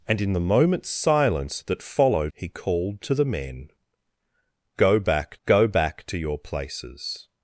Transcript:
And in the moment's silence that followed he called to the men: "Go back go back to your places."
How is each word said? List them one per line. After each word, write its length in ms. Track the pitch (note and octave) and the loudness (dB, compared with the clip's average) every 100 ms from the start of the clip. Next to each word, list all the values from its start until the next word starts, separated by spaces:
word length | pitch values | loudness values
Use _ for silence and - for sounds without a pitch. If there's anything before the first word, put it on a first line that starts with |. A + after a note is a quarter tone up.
| - | -2
And 140 | G#2+ | 0
in 120 | G2+ | 2
the 60 | F#2 | 0
moment's 500 | F2 G#2+ E3 F3+ - | 2 4 4 0 -4
silence 720 | - - D3+ C3+ D#2 C#2 - | -2 2 4 2 0 -4 -8
that 200 | - - | -6 -6
followed 520 | - - C3+ F2+ D#2 | -4 0 2 2 -2
he 160 | - F2+ | -6 -12
called 520 | - - F2 F#2 G#2 | -8 -2 -2 -2 -8
to 120 | - | -4
the 100 | C3+ | -2
men: 460 | C#3 E2+ C2+ C2 C#2+ _ _ _ _ _ _ _ _ _ _ - | 0 -2 -6 -12 -16 _ _ _ _ _ _ _ _ _ _ 2
"Go 220 | G2 G#2+ | 4 4
back 420 | F#2 D2+ D2+ - - | 2 0 -2 -12 2
go 200 | G2+ A2 | 4 4
back 400 | F#2+ D#2 - - | 2 0 -4 -10
to 100 | F2+ | -6
your 220 | D#2 D2 | -6 -6
places." 880 | - D2 C2+ - A#1+ C2+ - - - _ | -6 -8 -8 -12 -14 -12 -12 -12 -16 _